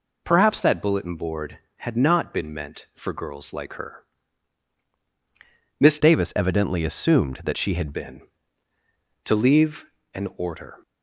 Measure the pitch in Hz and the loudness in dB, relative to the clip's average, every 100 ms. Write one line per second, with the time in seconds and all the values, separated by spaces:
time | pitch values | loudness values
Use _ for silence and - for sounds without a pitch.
0 | _ _ - 175 214 - 160 92 104 98 | _ _ 0 4 4 2 0 0 0 -2
1 | 87 82 82 80 76 - _ _ - 113 | -2 -6 -4 -4 -8 -12 _ _ -6 0
2 | 143 170 - 95 78 76 73 71 - _ | 2 2 0 -6 -6 -10 -12 -14 -20 _
3 | - 80 80 71 - 76 71 - - - | -8 -6 -8 -10 -10 -10 -10 -12 -12 -14
4 | _ _ _ _ _ _ _ _ _ _ | _ _ _ _ _ _ _ _ _ _
5 | _ _ _ _ - _ _ _ 147 - | _ _ _ _ -20 _ _ _ 4 6
6 | 151 139 87 - 92 92 87 87 80 - | 4 4 2 0 0 0 0 0 -2 -2
7 | - 151 71 65 80 73 - 87 76 76 | 2 4 2 -2 -4 -2 -2 -2 -4 -6
8 | 73 - - _ _ _ _ _ _ _ | -10 -16 -20 _ _ _ _ _ _ _
9 | _ _ - 107 123 147 156 151 - _ | _ _ -2 2 4 4 2 -2 -20 _
10 | _ - 98 - 90 80 67 - _ _ | _ -8 -8 -6 -8 -8 -14 -18 _ _